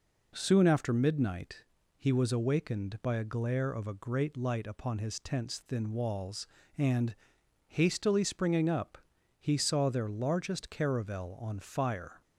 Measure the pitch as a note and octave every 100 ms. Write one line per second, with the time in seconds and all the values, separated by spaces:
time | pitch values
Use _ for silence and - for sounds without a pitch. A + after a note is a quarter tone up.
0 | _ _ _ - - F#3+ F3+ D3+ - A#2+
1 | C#3 D3+ A2 F2+ F#2 - _ _ _ _
2 | C3+ B2+ A#2+ A#2+ A#2 D3+ - A2 G2 G#2+
3 | B2 A#2 A2 A#2 A#2 B2+ C3+ A2+ G#2 G2+
4 | A#2+ B2+ D3 B2+ B2+ A#2 G#2+ G#2+ B2+ A2
5 | A2 - - C3+ A#2 - - B2 G#2+ A2
6 | A#2+ G2 F#2 G2+ - - _ - C#3 B2
7 | A#2 - _ _ _ _ _ - F3 -
8 | G#3+ G3+ G3 - F3+ E3 D#3+ D#3 - -
9 | _ _ _ _ - C#3+ - D3+ C#3 B2
10 | G#2+ G#2 B2+ F3 - F3+ - - D3 B2+
11 | G#2 G2 F2+ F#2+ A2+ G2+ - - C3 G2+
12 | E2+ - _